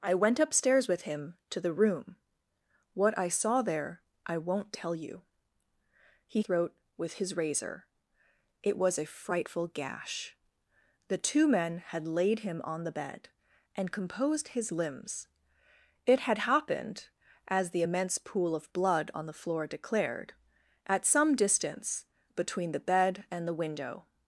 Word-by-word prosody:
I 180 - +3
went 215 +7 +4
upstairs 265 -4 +5
with 180 -2 0
him 150 +3 -7 0.2
to - - -3
the 175 -2 -1
room 200 0 +2 0.8
what 210 +3 +3
I 185 -2 0
saw 225 +8 +3
there 170 -4 -3 0.2
I 170 - -2
won't 190 +5 -3
tell 170 -6 -4
you. 160 +2 -9 1.1
He 220 - +1
throat 175 -5 +1 0.2
with 165 - -5
his 190 -3 -3
razor. 155 -4 -2 0.8
It 205 -1 +1
was 185 -1 +3
a 150 - -2
frightful 170 +2 -3
gash. 170 - -7 0.7
The - - 0
two 305 +1 +4
men 170 -8 +2
had 165 -1 -6
laid 180 +7 +2
him 190 -7 -6
on 160 +1 -6
the 165 - -5
bed, - - -8 0.5
and 190 -3 -3
composed 270 +11 -1
his 235 -5 -3
limbs. 165 -4 -4 0.8
It 255 +1 +8
had 220 -4 +1
happened, 300 - 0 0.4
as 190 -2 +1
the 175 -1 0
immense 180 +2 +1
pool 175 -5 -1
of 155 -1 -6
blood 180 -4 +2
on 155 0 -6
the 155 - -10
floor 160 -1 -3
declared, - - -3 0.5
at 195 -1 +1
some 295 -1 +7
distance 205 -3 +2 0.3
between 175 -4 -2
the - - -1
bed 185 +1 +3
and 170 -1 -5
the 170 -1 -3
window. 155 -5 -5
180 Hz, 150 wpm, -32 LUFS, 170-210 Hz, 1.1 s, It